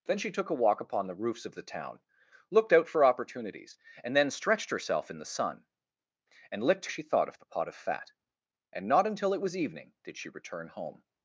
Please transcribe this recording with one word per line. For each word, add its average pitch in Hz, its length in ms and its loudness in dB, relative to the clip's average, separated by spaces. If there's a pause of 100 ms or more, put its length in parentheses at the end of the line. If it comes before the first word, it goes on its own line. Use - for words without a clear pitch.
Then 196 120 0
she 202 140 -4
took 185 180 -4
a - 60 2
walk 107 260 4
upon 107 260 -2
the 90 80 -6
roofs 113 300 -4
of 92 100 -10
the - 60 -10
town, 71 380 -10 (520)
looked 220 220 6
out 165 140 8
for 156 160 4
opportunities, 123 720 0 (260)
and 127 120 -4
then 143 160 4
stretched - 400 0
herself 87 400 -2
in 80 80 -10
the 76 60 -12
sun, 87 400 -4 (880)
and 101 120 -6
licked 185 240 2
she - 160 -8
thought 90 260 2
of - 100 -16
the - 80 -20
pot 82 220 -4
of - 80 -12
fat, - 360 -6 (600)
and 95 160 -8
not 175 200 4
until 202 260 -2
it 185 80 -2
was 180 140 -4
evening - 380 -6 (100)
did 82 140 -12
she - 120 -12
return 85 380 -10
home. - 360 -12 (200)